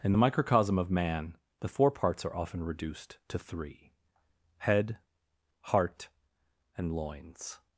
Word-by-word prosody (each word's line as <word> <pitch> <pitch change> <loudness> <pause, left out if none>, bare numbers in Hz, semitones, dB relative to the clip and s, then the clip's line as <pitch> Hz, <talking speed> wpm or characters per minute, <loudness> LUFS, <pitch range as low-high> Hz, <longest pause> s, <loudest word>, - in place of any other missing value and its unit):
In 100 - +4
the 100 - +5
microcosm 115 -5 +5
of 90 0 -1
man 85 -2 -1 0.2
the - - -4
four 140 +1 +5
parts 90 - -1
are - - -4
often 85 0 -5
reduced 80 -1 -8
to - - -4
three: 75 -5 -11 0.7
Head, 105 +1 +2 0.6
Heart, - - +1 0.7
and 85 -3 -3
Loins. 75 -3 -8
90 Hz, 130 wpm, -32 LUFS, 80-105 Hz, 0.7 s, the